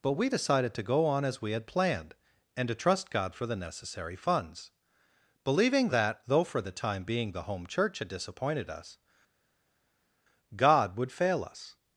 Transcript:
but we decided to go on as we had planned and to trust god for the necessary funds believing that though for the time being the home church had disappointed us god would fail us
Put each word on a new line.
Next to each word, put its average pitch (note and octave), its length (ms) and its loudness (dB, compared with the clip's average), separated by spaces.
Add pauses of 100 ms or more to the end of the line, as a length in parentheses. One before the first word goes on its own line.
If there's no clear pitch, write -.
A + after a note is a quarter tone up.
but C#3 120 0
we G#3+ 160 0
decided C3+ 460 2
to A2 100 -4
go C3 220 2
on C#3 180 2
as C3 180 -2
we G#2+ 100 -2
had A2+ 160 -4
planned C3+ 480 -2 (420)
and B2+ 100 -2
to A#2 80 -2
trust F#3 360 0
god F#2+ 240 -2
for B2 100 -4
the A#2 100 -4
necessary F2 600 -10
funds G2 560 -2 (720)
believing A#3+ 460 2
that A2+ 380 2
though D3+ 180 4
for B2+ 160 -2
the G2 100 -6
time G2+ 320 -4
being A2+ 300 -2
the E2+ 100 -6
home F2+ 240 -6
church G3 320 -2
had F2+ 100 -8
disappointed G#2+ 600 -6
us D#2+ 280 -12 (1600)
god A#2 420 6
would C3 140 -2
fail F3+ 320 0
us - 340 -14 (180)